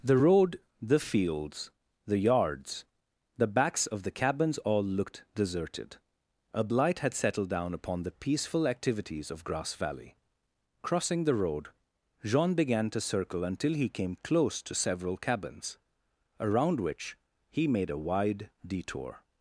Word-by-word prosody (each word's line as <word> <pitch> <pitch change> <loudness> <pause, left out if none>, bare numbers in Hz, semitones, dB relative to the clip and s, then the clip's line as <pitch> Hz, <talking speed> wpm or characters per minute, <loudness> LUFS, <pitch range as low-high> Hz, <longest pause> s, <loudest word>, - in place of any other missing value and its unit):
The 135 +1 +6
road, 185 +6 +7 0.2
the 140 +7 +4
fields, 80 - -1 0.3
the 100 -1 +1
yards, 95 - +2 0.5
the 115 - +5
backs 105 - +3
of 105 -3 -6
the - - -4
cabins 140 +4 +1
all 105 -1 +2
looked 95 0 -3
deserted. 90 -6 -4 0.6
A 110 - +1
blight 135 +11 +2
had 130 -4 -1
settled 105 -5 0
down 85 0 -2
upon 90 +1 -5
the 90 - -5
peaceful 150 - 0
activities 105 - -2
of 80 0 -10
Grass - - -3
Valley. 65 -3 -7 0.7
Crossing 175 0 +1
the 150 -4 +4
road, 85 -8 -1 0.5
Jean 150 +11 +3
began 120 -10 +2
to 115 - -3
circle 90 -4 -2
until 95 - 0
he 140 -7 +1
came 90 -4 -5
close - - +2
to - - -9
several 90 0 0
cabins, - - -4 0.6
around - - +2
which - - -4 0.3
he 155 +2 +1
made 95 -9 +1
a 75 - -3
wide 100 +6 -1 0.2
detour. 95 -3 -7
105 Hz, 145 wpm, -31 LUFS, 90-140 Hz, 0.7 s, road